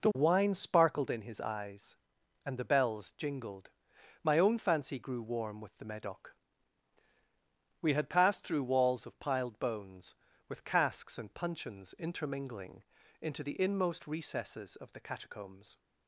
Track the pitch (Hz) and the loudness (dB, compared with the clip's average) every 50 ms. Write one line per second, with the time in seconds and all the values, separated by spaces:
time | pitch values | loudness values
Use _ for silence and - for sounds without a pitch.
0 | - 220 - 131 143 160 180 190 202 208 196 - - - - 170 165 160 - 156 | 4 2 4 6 6 6 6 6 4 2 2 -2 -2 4 6 6 6 6 4 0
1 | 135 113 127 113 101 120 107 - 117 113 110 104 104 101 101 104 - - - _ | -2 -2 -2 -4 -4 -8 -8 -6 -4 -4 -4 -4 -6 -8 -12 -14 -16 -18 -20 _
2 | _ _ _ _ _ _ _ _ _ 143 131 120 120 101 143 139 131 117 110 107 | _ _ _ _ _ _ _ _ _ -6 -4 -4 2 4 6 6 6 4 0 -4
3 | 101 - _ - - 147 143 135 113 107 98 95 - - _ _ _ _ _ - | -8 -12 _ -4 -4 -4 -4 -4 -6 -8 -8 -10 -14 -20 _ _ _ _ _ -20
4 | - - - _ _ 156 151 160 185 208 233 220 - 202 170 151 139 - 147 127 | -20 -20 -20 _ _ 4 6 6 6 6 4 2 2 2 2 2 0 -4 -6 -6
5 | 104 139 127 120 113 110 120 117 113 107 107 107 107 104 _ _ 107 110 107 107 | -4 -4 -4 -4 -2 -2 -2 -2 -2 -2 -4 -8 -10 -12 _ _ -10 -8 -8 -6
6 | - 101 95 _ - - _ _ _ _ _ _ _ _ _ _ _ _ _ _ | -6 -8 -8 _ -16 -20 _ _ _ _ _ _ _ _ _ _ _ _ _ _
7 | _ _ _ _ _ _ _ _ _ _ _ _ _ _ _ _ - 160 135 147 | _ _ _ _ _ _ _ _ _ _ _ _ _ _ _ _ 0 2 2 2
8 | 143 _ - 180 180 196 202 - - - 175 147 135 123 131 131 127 127 127 117 | 0 _ 4 6 6 6 4 0 -4 -2 -2 -2 0 2 4 4 4 4 2 0
9 | - 120 - _ - 147 135 131 127 123 107 _ 131 123 113 107 101 95 95 92 | -6 -14 -16 _ -4 -2 0 0 -2 -4 -4 _ -2 -2 -2 -4 -6 -10 -14 -16
10 | - - - _ _ _ _ _ _ _ 127 - _ - - 175 151 131 - - | -16 -18 -20 _ _ _ _ _ _ _ -12 -12 _ 2 4 4 4 4 0 -6
11 | - - - - 113 101 _ - 180 170 170 - - 127 104 95 95 - - - | -12 -10 -10 -10 -10 -10 _ -6 -4 -4 -4 -6 -8 -8 -10 -10 -12 -14 -10 -6
12 | 175 170 170 - 160 143 139 139 139 127 123 101 92 - - - _ _ _ _ | -6 -6 -4 -4 -4 -4 -4 -6 -6 -6 -8 -8 -8 -10 -12 -16 _ _ _ _
13 | _ - _ _ - 160 - - 143 143 - - 185 196 202 196 185 175 160 - | _ -20 _ _ -6 -6 -4 -4 -4 -4 0 0 0 0 2 2 0 0 -2 -4
14 | - 151 151 165 156 - - 127 110 - - 113 104 92 - - 127 113 _ 113 | -6 -6 -6 -4 -4 -4 -4 -4 -4 -4 -8 -10 -10 -10 -12 -14 -14 -14 _ -16
15 | _ - 127 113 - - - 113 101 95 95 95 101 - - _ _ _ _ _ | _ -8 -8 -8 -8 -12 -10 -12 -10 -12 -12 -16 -18 -18 -20 _ _ _ _ _
16 | _ | _